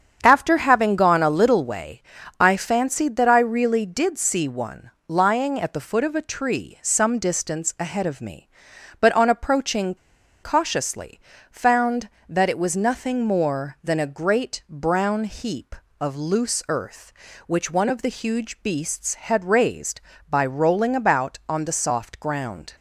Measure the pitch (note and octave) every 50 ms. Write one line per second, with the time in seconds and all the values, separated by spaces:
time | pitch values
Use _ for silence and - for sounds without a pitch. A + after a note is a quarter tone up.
0 | _ _ _ _ - A3+ C#4 C#4 - - E4 D#4 - C4+ B3+ A3 A3+ G#3+ G3+ F3+
1 | G3 F3+ F3 E3 D#3+ D3+ D3+ E3 G#3+ G#3+ B3 F#3+ C3+ A#2+ G#2+ F#2+ D#2 D2+ D2+ _
2 | _ - - - - - _ _ F3+ F#3 F#3+ F#3+ - - A#3 A#3 B3+ C4 - -
3 | D#4 D4 A3 B3+ B3 A#3+ A#3+ A#3+ A#3+ A3+ A3+ A#3+ A#3+ A#3 A3+ A3+ G#3+ F#3 F3 A#3+
4 | D#4 F#4+ D#4 - - - - F3+ D#3 C3+ B2 B2 A#2 G#2+ - - - A#2 _ _
5 | _ - D#3+ F3+ F#3 G3 G#3+ A#3+ C4+ C#4+ C#4 C4 - D#3+ - D3+ - - - A3+
6 | C4 D#4 D4 - D4+ - - - C4+ C4 G3+ B2+ E2+ - - _ - - - -
7 | G#3+ A3+ A#3+ A#3 - F3+ E3+ - - - D#3+ D#3+ E3 - - - E3+ D#3+ D#3+ G3+
8 | F#3+ E3+ C#3 - A#2+ G#2 D#2+ - _ _ _ _ - - - - - - - _
9 | - A#3 - A3+ A3+ A#3+ A#3 _ - - C4+ C#4 C4 - - A3 F#3+ F#3 F#3 _
10 | _ _ _ _ _ _ _ _ _ - - D#4 E4 - - C#3+ B2+ - - -
11 | E2+ - - _ _ - - - - _ _ - - B3 A#3+ A#3+ A#3+ A#3+ A#3+ A#3+
12 | A3 - _ _ _ - D#3+ F#3 F#3+ F#3 C#3+ D#3+ F3 F3+ D#3+ F#3+ G3+ A#3 B3+ -
13 | - C4 B3+ B3 A#3 A3 G3 F3+ D#3+ D3 C#3 C3+ C#3 C#3 - _ - E3+ D#3+ D#3+
14 | D3+ C#3+ C#3+ - D#3+ F#3 G#3 A#3+ C4 - - - _ _ D#3+ C#3+ D3 D#3+ F3 F#3
15 | G3 G3+ G#3 G#3+ A3 G3+ - - - A#3 D#3+ A#2+ - _ - - _ _ _ _
16 | D3 D3 C3+ C#3+ D3+ D#3+ F#3+ A3+ A#3+ A3+ - - - - D#3+ B2+ G2 - - -
17 | - - _ - - - - - - - E3+ F3 - - D#3 F3+ G3+ A#3+ C4 A#3
18 | - B3+ - - - A3+ A3+ A#3 A3+ - - _ _ A3 F3+ C#3+ D#3+ - - -
19 | - - - - - - A3+ G#3+ F3+ F3+ G#3 A#3+ A#3 D3 F2+ D#2 D2 - - -
20 | _ - - - _ - - C#3+ C#3 C3 C3 C#3+ D#3+ D#3+ F3 G3+ A3+ A#3+ B3+ C4
21 | A3+ F#3+ D#3 C3 B2+ - - - _ - D#3 D#3 D#3 D#3+ D#3+ - - D#3 B2 A#2
22 | A#2 - - _ - D3+ D3 C#3+ C3+ A#2+ G2 D#2+ D#2 - - _